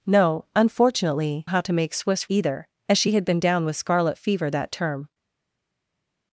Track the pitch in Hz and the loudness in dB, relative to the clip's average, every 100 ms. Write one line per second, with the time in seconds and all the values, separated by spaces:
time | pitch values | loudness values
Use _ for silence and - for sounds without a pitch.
0 | - 202 170 160 - 208 220 - 247 - | 4 4 4 0 -2 2 2 4 2 2
1 | 170 143 151 147 156 185 175 170 160 - | -2 0 -2 -4 -2 -4 0 -2 -2 -4
2 | - 190 - 202 160 135 - _ - 202 | -4 -4 0 0 0 -6 -12 _ -2 0
3 | 208 214 185 170 175 180 160 151 - 175 | 2 0 0 0 2 0 -2 -4 -2 0
4 | 170 - - 196 151 147 143 - 165 139 | 0 -2 -2 -2 -2 -4 -6 -4 -4 -4
5 | 147 _ _ _ _ _ _ _ _ _ | -10 _ _ _ _ _ _ _ _ _
6 | _ _ _ | _ _ _